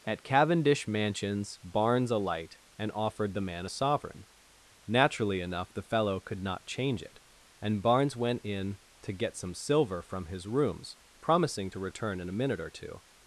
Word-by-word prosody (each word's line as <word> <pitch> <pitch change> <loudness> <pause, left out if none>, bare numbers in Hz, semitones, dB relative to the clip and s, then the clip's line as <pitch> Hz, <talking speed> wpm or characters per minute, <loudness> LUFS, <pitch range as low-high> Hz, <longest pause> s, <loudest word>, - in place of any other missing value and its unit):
At 110 -1 -4
Cavendish 145 0 +5
Mansions, 105 -1 -2
Barnes 115 +7 +3
alight 90 -8 -1 0.2
and 105 0 -3
offered 105 -1 -2
the 105 - -3
man 90 -1 -5
a - - -5
sovereign. 140 +5 -1 0.6
Naturally 110 -6 +4
enough 90 0 -5
the 100 - -6
fellow 105 -3 +1
could 95 -1 -9
not 95 -2 -5
change 125 -3 -2
it, - - -16 0.4
and 105 -1 0
Barnes 125 +3 +5
went 120 0 0
in 100 -1 -4 0.2
to 105 - -7
get 95 - -3
some 90 -2 -7
silver 125 - +2
from 95 +1 -8
his 95 +1 -9
rooms, 140 +6 0 0.2
promising 155 - +2
to 95 - -10
return 95 0 -4
in 90 0 -7
a - - -7
minute 130 +6 0
or - - -7
two. - - -13
105 Hz, 170 wpm, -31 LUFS, 95-125 Hz, 0.6 s, Cavendish